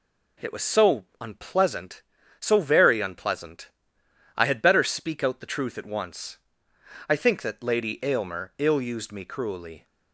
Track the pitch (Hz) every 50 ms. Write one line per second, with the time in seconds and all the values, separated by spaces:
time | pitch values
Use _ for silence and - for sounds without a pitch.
0 | _ _ _ _ _ _ _ _ - - - - - - - 220 214 196 147 110
1 | 92 _ _ _ 120 113 98 _ - - - 185 190 165 113 90 90 92 - -
2 | _ _ _ _ _ _ _ _ - - 214 208 160 131 147 170 185 151 117 107
3 | 101 95 92 - - 104 95 - 87 80 85 - - - _ _ _ _ _ _
4 | _ _ _ _ _ _ _ - 113 139 135 117 110 170 190 185 135 - - -
5 | _ 165 156 - - 131 127 _ - - - - 135 120 - - - 104 104 107
6 | 92 87 85 - - - - _ _ _ _ _ _ _ _ _ _ - - -
7 | - - 151 139 - 247 208 - - 113 - _ 123 120 120 120 110 110 110 -
8 | - 139 139 117 98 90 87 87 92 92 _ - 143 156 151 143 127 120 120 113
9 | 104 - 104 101 92 - - - 123 107 95 90 85 82 80 73 _ _ _ _
10 | _ _